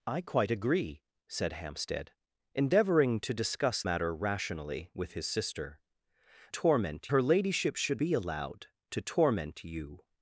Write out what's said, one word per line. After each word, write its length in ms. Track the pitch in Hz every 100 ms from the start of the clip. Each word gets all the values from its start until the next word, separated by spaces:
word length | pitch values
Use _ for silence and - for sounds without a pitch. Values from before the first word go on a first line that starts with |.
| -
"I 140 | 143
quite 300 | 180 135 104
agree," 520 | 113 113 180 87 73 _ _ _
said 260 | - 87
Hampstead, 580 | 78 80 76 - 76 71 _ _ _ _
endeavouring 680 | - 139 185 196 165 131 113
to 120 | -
discuss 500 | 113 110 - 135 -
matter 320 | 95 85 85
rationally 760 | 78 101 101 - 82 73 69 87
with 200 | - 90
his 120 | 85 -
sister, 560 | - - - 71 76 _ _ _ _ _ - -
"torment 640 | - 170 135 90 76 -
her 160 | 139
ladyship 540 | 127 180 135 - 151 -
should 240 | - 131
be 180 | 170
allowed 540 | 143 87 76 69 - - _ _
to 120 | -
torment 600 | - - 151 104 76 -
you." 400 | 82 82 73 76 _ _